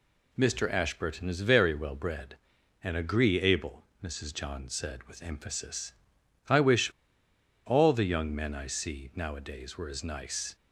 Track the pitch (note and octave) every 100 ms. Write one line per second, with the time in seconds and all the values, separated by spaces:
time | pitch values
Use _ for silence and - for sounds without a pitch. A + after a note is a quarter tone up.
0 | _ _ _ - B2+ - A2 G2 E2 -
1 | E2+ - F2+ F2 G2+ B2+ F2 D2+ D2+ C#2
2 | F2 D2+ C#2+ - _ _ _ _ F#2+ E2+
3 | E2 G#2+ B2 F2+ F#2 F2+ - - _ _
4 | F2+ - D2+ - D2 C#2 C2 - D#2 C2+
5 | - - E2+ D2+ E2 - - - - _
6 | _ _ _ _ - C#3 C3+ A#2 - _
7 | _ _ _ _ _ _ - C3 D#3+ A#2+
8 | F#2+ E2 D#2+ D2+ D2+ C#2+ C2+ - F2 C#2+
9 | C2+ - D#2+ C#2+ C#2+ C2 C2 - D#2 C#2
10 | F2+ C#2+ B1 - - - _